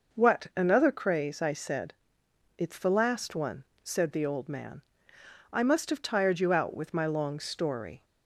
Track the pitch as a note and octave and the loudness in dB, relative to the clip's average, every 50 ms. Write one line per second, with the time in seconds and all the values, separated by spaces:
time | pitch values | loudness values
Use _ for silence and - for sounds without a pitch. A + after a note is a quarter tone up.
0 | _ _ _ A3+ A3+ A#3+ F#3 - - - _ F3+ F3+ F3+ F#3+ B3+ D#4 C#4+ B3+ - | _ _ _ 4 6 6 6 4 -4 -8 _ 0 4 6 6 6 6 4 2 2
1 | - G3+ F3 D#3 D3 D3 D3 - E3 D#3 D3+ - - - D3 C3 F2 - - _ | -2 0 0 0 0 -4 -4 -2 -2 -2 -2 -4 -6 -6 -4 -4 -4 -8 -12 _
2 | _ _ _ _ _ _ _ _ _ _ _ - E3+ E3 - - - F#3 F#3 G#3+ | _ _ _ _ _ _ _ _ _ _ _ -6 -6 -6 -6 -2 0 2 2 4
3 | A3+ A#3+ B3 A3 - - - E3 D3+ B2+ F2 G2 - _ _ _ _ - - G3+ | 2 2 0 -4 -6 -8 -6 -4 -4 -4 -4 -8 -14 _ _ _ _ -6 -2 -2
4 | F3 D#3 - D#3+ D3+ C#3+ C#3+ C3+ B2 D3+ C#3+ C3 A#2+ A2+ - C#3+ _ _ _ _ | -2 0 0 -2 -2 -2 -2 -4 -6 -6 -8 -8 -8 -12 -14 -16 _ _ _ _
5 | _ _ - - - - - - - _ - - A#3+ B3+ D4 E4 - - D#4 - | _ _ -20 -20 -20 -20 -20 -20 -20 _ -2 0 2 2 2 2 0 -4 -6 -6
6 | - - A#3+ G3+ F#3+ F#3+ F#3 E3 F#3 F3 F3+ E3 B2+ - - - D#3 - - E3+ | -4 -2 0 2 4 4 2 2 2 4 4 2 2 0 -4 -8 -8 -4 -2 -2
7 | D#3+ D#3+ D3+ D3+ D3 C#3+ D3 D3 - - - - F3 D3+ C3 A#2 G#2+ E2+ F#2 B2+ | 0 0 0 0 -2 -2 -4 -6 -8 -10 -6 -4 -2 -2 -2 -4 -8 -10 -14 -16
8 | _ _ _ _ _ | _ _ _ _ _